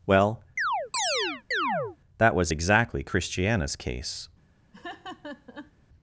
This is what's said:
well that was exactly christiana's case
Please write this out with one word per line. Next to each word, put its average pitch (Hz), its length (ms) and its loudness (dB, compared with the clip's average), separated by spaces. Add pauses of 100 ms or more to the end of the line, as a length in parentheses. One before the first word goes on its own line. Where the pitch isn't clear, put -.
well 101 360 6 (1800)
that 113 180 6
was 85 160 2
exactly 85 540 0
christiana's 92 720 -2
case - 540 -8 (1700)